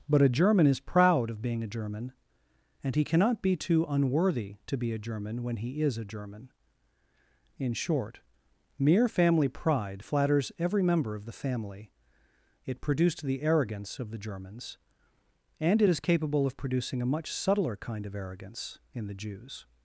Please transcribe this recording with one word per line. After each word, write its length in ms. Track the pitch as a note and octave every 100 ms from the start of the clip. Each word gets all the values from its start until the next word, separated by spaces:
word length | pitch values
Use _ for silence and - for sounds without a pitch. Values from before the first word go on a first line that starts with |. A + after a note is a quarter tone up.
| -
But 120 | C#3+
a 80 | C#3
German 380 | B2 F#3+ G#3 D3
is 120 | C3
proud 500 | - F3+ F3+ D#3+ A2+
of 120 | A2
being 220 | A#2+ A#2
a 60 | A2+
German; 440 | A2+ G#2+ G#2 B2 _ _ _ _ _ _ _
and 120 | C3+
he 80 | C#3+
cannot 380 | D3 E3 G#3+ A#3+
be 140 | F#3+
too 300 | F#3 - E3 D#3+
unworthy 680 | C#3+ C3+ C#3+ F#3+ C3+ G2+ G#2 -
to 100 | B2+
be 140 | A#2
a 80 | A2
German 440 | G#2+ A2 G#2 A#2+
when 140 | A#2+ A2+
he 240 | A#2+ D3
is 160 | D3+ A2+
a 80 |
German. 460 | G#2 G#2+ G#2 G#2 B2+ _ _ _ _ _ _ _ _ _ _ _
In 160 | C3
short, 460 | A#2 - D3+ G#2+ - _ _ _ _ _ -
mere 280 | C#3 F#3
family 440 | A#3+ - E3+ E3 C#3
pride 540 | - E3 C#3 G2+ G2
flatters 500 | - C#3+ C#3+ D3 C3 -
every 240 | E3+ G3+
member 320 | F3+ F3 A#2 G#2+
of 100 | G#2
the 60 |
family; 580 | - - B2 G#2 G2 G#2+ _ _ _ _ _ _ _
it 180 | - B2
produced 420 | - C#3 F3 -
the 180 | C#3 C3
arrogance 560 | D3+ D#3+ A2+ G#2 G2+ -
of 140 | A2
the 80 | A2
Germans, 580 | G#2+ F#2+ F#2+ A2 - - _ _ _ _ _ _ _ _
and 220 | D#3 G#3
it 80 | G3+
is 140 | D#3+
capable 440 | - E3+ D3+ C#3+ C#3
of 120 | -
producing 440 | C3+ B2+ - B2+
a 100 | B2
much 200 | D3+ -
subtler 460 | - - G3+ D3 G#2
kind 280 | - G#2+ G#2
of 100 | G2+
arrogance 640 | F#2+ F#2 G2 A2 - - _
in 140 | B2 G#2
the 60 |
Jews. 520 | G2 G#2 G2 B2 - - _